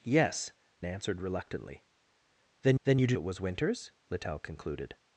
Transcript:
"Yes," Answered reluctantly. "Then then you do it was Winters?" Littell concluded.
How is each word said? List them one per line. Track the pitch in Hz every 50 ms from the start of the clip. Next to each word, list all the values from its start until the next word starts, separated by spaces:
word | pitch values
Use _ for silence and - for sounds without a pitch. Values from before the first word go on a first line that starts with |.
| _
"Yes," | 117 131 160 147 - - - - - _ _ _ _ _ _ -
Answered | 87 90 98 - - 95 90
reluctantly. | 92 92 92 90 - _ - 69 50 - 69 - _ _ _ _ _ _ _ _ _ _ _ _ _ _ _ _
"Then | - 131 131 131 _
then | 139 135 135
you | 127
do | 120 123
it | 85
was | 76 92 90 -
Winters?" | 95 92 90 - 147 185 247 - - - _ _ _ _
Littell | 90 - - - 76 73
concluded. | - - 80 - - 80 73 69 69 - - _ _ _ _